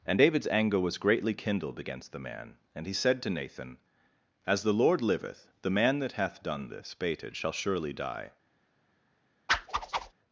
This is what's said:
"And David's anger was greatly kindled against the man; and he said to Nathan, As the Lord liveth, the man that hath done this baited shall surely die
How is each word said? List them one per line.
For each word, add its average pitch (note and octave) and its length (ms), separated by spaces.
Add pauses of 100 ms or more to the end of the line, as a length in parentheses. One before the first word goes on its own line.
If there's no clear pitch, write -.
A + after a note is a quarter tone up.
"And F#2 140
David's D3+ 300
anger G#2 320
was F2+ 180
greatly G#2+ 360
kindled D#2+ 480
against C#2 320
the D2 80
man; A1+ 380 (180)
and D#2+ 100
he F#2+ 80
said B2+ 280
to A2+ 80
Nathan, C2 480 (680)
As G2 180
the G#2+ 100
Lord C#3+ 280
liveth, F#2+ 460 (140)
the F#2 100
man B2 280
that C3 140
hath - 300
done D2 260
this G1+ 240
baited D#2 420
shall - 180
surely E2 420
die A#1 380 (2000)